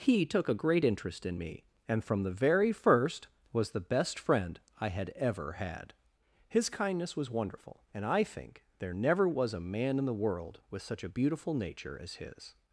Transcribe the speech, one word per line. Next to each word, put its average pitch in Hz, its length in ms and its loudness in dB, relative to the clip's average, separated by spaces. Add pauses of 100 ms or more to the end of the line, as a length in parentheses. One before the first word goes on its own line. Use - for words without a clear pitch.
He 220 240 6
took 180 240 0
a 120 60 4
great 160 280 2
interest 98 440 0
in 90 120 -4
me 82 280 -8 (240)
and 110 160 0
from 101 180 0
the 95 80 0
very 160 400 4
first 151 560 4 (240)
was 113 200 0
the 92 180 -6
best 135 280 0
friend 95 440 0 (180)
I 110 80 -2
had 92 300 -4
ever 101 420 -2
had. 85 340 -8 (540)
His 226 220 0
kindness 185 480 -4
was 143 120 -2
wonderful - 540 -6 (100)
and 101 120 -6
I 175 180 2
think - 420 -8 (140)
there 90 160 -4
never 160 340 4
was 127 280 0
a 87 140 -6
man 127 300 0
in 135 60 0
the 117 160 -2
world 87 480 -2
with 98 140 -8
such - 200 -8
a 90 60 -6
beautiful 151 480 0
nature 80 420 -4
as - 200 -12
his. - 400 -14 (160)